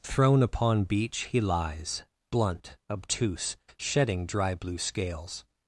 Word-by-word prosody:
Thrown 135 0 +6
upon 115 -2 +3
beach 105 +4 -1
he 125 - +4
lies, 85 -4 -2 0.3
blunt, 105 -7 -1
obtuse, 105 -1 -1 0.2
shedding 95 -11 +1
dry 95 -1 0
blue 90 -1 -7
scales. 85 0 -4
95 Hz, 115 wpm, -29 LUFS, 85-115 Hz, 0.3 s, Thrown